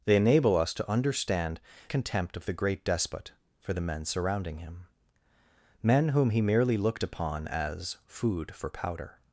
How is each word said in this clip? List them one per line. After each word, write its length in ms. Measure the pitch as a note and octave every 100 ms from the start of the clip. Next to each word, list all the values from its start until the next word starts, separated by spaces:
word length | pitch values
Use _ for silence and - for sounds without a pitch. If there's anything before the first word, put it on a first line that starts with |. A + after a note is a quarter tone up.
They 100 | -
enable 420 | G2+ G#2+ D3+ B2 F2
us 160 | E2
to 140 | - -
understand 680 | A2 C#3 C3 - F#2 E2 E2 - - -
contempt 500 | C#3 - G2+ F2+ -
of 100 | -
the 60 |
great 320 | F2 G2 F#2+
despot 480 | - E2+ - - - _ _ _
for 120 | -
the 80 | F2
men 240 | E2+ D#2
surrounding 540 | D#2 F#2 F2+ G2+ E2+ D#2+
him 280 | E2 F2 F2+ _ _ _ _ _ _ _ _ _
men 260 | G#2+ C3+ D#3
whom 200 | C#3 B2+
he 100 | A2
merely 360 | G#2 A2 B2 A2
looked 260 | G#2 -
upon 460 | F#2+ - E2 D2+ D#2
as 480 | D#2+ D2+ E2 F2 -
"food 480 | _ - A#2 F2+ D#2+
for 160 | - D2+
powder." 500 | - F#2 E2 C#2+ - _